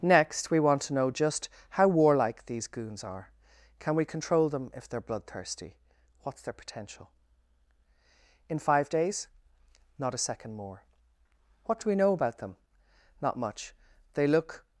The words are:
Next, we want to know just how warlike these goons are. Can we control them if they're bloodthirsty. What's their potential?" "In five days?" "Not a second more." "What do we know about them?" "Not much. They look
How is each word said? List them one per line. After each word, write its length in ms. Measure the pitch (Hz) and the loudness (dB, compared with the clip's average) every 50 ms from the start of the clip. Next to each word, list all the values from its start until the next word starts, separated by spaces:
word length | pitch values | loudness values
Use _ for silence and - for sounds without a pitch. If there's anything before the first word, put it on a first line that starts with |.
Next, 480 | - 175 180 160 156 - - - - - | 6 8 6 6 6 4 -2 -10 -2 0
we 100 | 170 160 | 2 4
want 220 | 151 147 143 139 - | 4 4 4 2 0
to 120 | - 143 | -2 0
know 160 | 135 131 131 | 0 0 0
just 360 | 127 - 151 156 - - - - - - - _ | 0 0 0 0 0 -4 -8 -10 -16 -20 -20 _
how 160 | - - 196 | 2 4 4
warlike 600 | 196 180 160 156 151 143 135 117 113 117 - - | 4 6 6 6 6 6 4 2 0 -2 -8 -12
these 180 | - 120 113 113 | -10 -8 -8 -8
goons 380 | - - 120 113 110 107 107 - | -8 -8 -10 -10 -10 -10 -12 -12
are. 280 | 98 92 95 95 - _ _ _ _ _ - _ _ _ _ | -10 -10 -12 -12 -16 _ _ _ _ _ -20 _ _ _ _
Can 160 | - 160 156 | -4 0 0
we 80 | 160 156 | 0 0
control 460 | - - 160 - - 175 160 160 151 | -2 -4 -10 -2 2 2 4 4 2
them 220 | 147 135 131 120 - | 0 -4 -6 -8 -12
if 160 | 127 - - | -16 -12 -10
they're 180 | - 117 113 | -10 -10 -6
bloodthirsty. 680 | - 113 104 - - - 95 90 - - - 87 80 - _ _ _ _ _ _ _ _ _ | -6 -8 -8 -8 -10 -12 -12 -10 -10 -12 -12 -12 -18 -18 _ _ _ _ _ _ _ _ _
What's 200 | _ 139 131 - | _ -12 -12 -10
their 140 | - 123 113 | -12 -12 -12
potential?" 560 | - - - - 117 104 - - - - _ _ _ _ _ _ _ _ _ _ _ _ _ _ _ _ _ _ _ _ _ _ _ _ _ _ _ _ _ | -12 -16 -14 -14 -14 -14 -14 -18 -20 -20 _ _ _ _ _ _ _ _ _ _ _ _ _ _ _ _ _ _ _ _ _ _ _ _ _ _ _ _ _
"In 80 | 160 | -8
five 320 | 151 - - 147 147 143 - | -4 0 2 2 2 2 0
days?" 380 | - 160 165 185 202 - - _ _ - _ _ _ _ _ _ _ _ _ _ _ - | 0 0 0 0 -2 -6 -10 _ _ -20 _ _ _ _ _ _ _ _ _ _ _ -6
"Not 160 | 139 127 123 | -6 -6 -4
a 100 | 120 - | -4 -4
second 300 | - 113 _ - 113 110 | -4 -6 _ -10 -12 -10
more." 300 | 107 - 98 95 - _ _ _ _ _ _ _ _ _ _ _ _ _ _ _ _ _ | -10 -10 -12 -12 -16 _ _ _ _ _ _ _ _ _ _ _ _ _ _ _ _ _
"What 140 | - 226 220 | -4 -4 -2
do 100 | - 214 | 0 0
we 60 | 202 | 2
know 180 | 196 196 202 196 | 4 4 4 4
about 260 | 160 139 117 113 - | 2 0 -2 -2 -4
them?" 180 | 110 98 92 _ _ _ _ _ _ _ _ _ _ _ _ _ 151 | -12 -12 -12 _ _ _ _ _ _ _ _ _ _ _ _ _ -4
"Not 140 | 131 - | -4 -2
much. 380 | 123 120 104 - - - - - _ _ _ _ _ _ _ _ | -2 -4 -4 -4 -8 -14 -16 -18 _ _ _ _ _ _ _ _
They 100 | 151 143 | 0 2
look 400 | 143 151 160 160 - - - _ _ _ _ | 4 4 2 0 -2 -18 -20 _ _ _ _